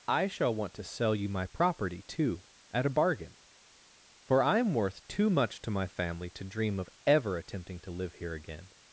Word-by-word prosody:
I - - +4
shall 125 - +1
want 105 -4 -4
to 105 - -9
sell 110 +5 +1
you 100 -1 -1
my 95 -1 -2
property, 100 - 0
too, 130 - -1 0.3
at 125 +4 +2
a 135 - -1
bargain. - - +2 0.9
For 130 +1 +5
I'm 220 -2 +4
worth 100 -5 -1
too 210 +2 +2
much 140 - +2
to 115 - -4
my 95 -2 0
family 90 -1 -4
to 95 0 -10
dream 105 0 -1
of 90 - -5 0.2
ever 125 - +5
attempting 90 +1 -9
to 95 - -12
live 90 0 -6
here 85 -1 -7
again." 80 +3 -11
100 Hz, 195 wpm, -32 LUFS, 90-125 Hz, 0.9 s, For